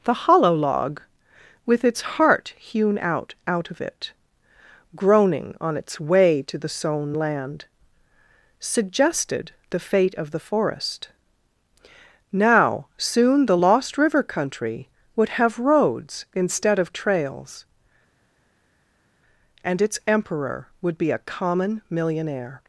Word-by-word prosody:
The 240 - +2
hollow 345 - +5
log, 145 -1 -1 0.7
with 235 +1 +3
its 240 -2 +2
heart 315 +10 +2
hewn 215 - -1
out 170 -6 -4
out 175 0 -2
of 180 - -14
it, 445 - -9 0.8
groaning 200 -5 +3
on 160 -2 -3
its - - -9
way 170 -2 +4
to 165 - -9
the 155 0 -7
sown 150 -1 -4
land, 150 -2 -5 1.0
suggested 245 - 0 0.2
the 180 - -2
fate 185 +1 +1
of 155 -1 -8
the 165 - -5
forest. 215 +6 -4 1.2
Now, 220 +4 +4
soon, 260 +3 +3
the 180 - +4
Lost 200 +12 +3
River 300 0 +4
country 135 - -6 0.3
would 220 -1 +2
have 235 -1 +1
roads 300 +9 +1
instead 190 +3 +1
of 180 -2 -1
trails, 150 - -4 2.0
and 180 +2 -2
its 210 +1 0
emperor 205 - -2
would 175 -3 -3
be 165 -4 0
a - - -2
common 185 +4 -3
millionaire. 155 -6 -5
185 Hz, 120 wpm, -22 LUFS, 155-225 Hz, 2.0 s, hollow